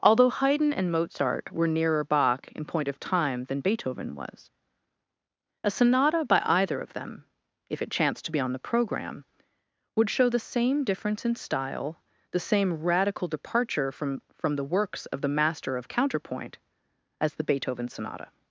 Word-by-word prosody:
Although 250 +3 +8
Haydn 290 +4 +3
and 185 -9 -1
Mozart 165 -5 -1
were 165 0 +1
nearer 160 -1 +2
Bach 145 -4 +2
in 155 - -7
point 150 -2 -2
of 140 0 -3
time 145 -9 0
than 135 +1 -3
Beethoven 135 - -2
was, 70 -3 -12 1.1
a - - +3
sonata 260 +9 +4
by - - +5
either 190 +3 +2
of - - -10
them, - - -9 0.4
if - - -3
it - - -8
chanced - - +1
to - - -3
be 155 - +1
on 130 -2 0
the 130 - -4
program, 235 - -2 0.7
would 225 -2 +4
show 255 +3 +4
the 240 0 +2
same 250 +5 +1
difference 210 -1 -2
in 235 0 +1
style, 135 - -4 0.3
the 180 - +1
same 195 -1 +2
radical 175 +4 +1
departure 155 - -1
from 140 -1 -5
from 150 -2 -1
the 140 - -2
works 185 +8 -1
of - - -6
the 140 - +1
master 150 -2 +1
of 125 - -8
counterpoint, 270 +3 -2 0.6
as 155 -1 0
the 155 - -3
Beethoven 130 -4 -1
sonata. - - -9
165 Hz, 170 wpm, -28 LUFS, 140-225 Hz, 1.1 s, Although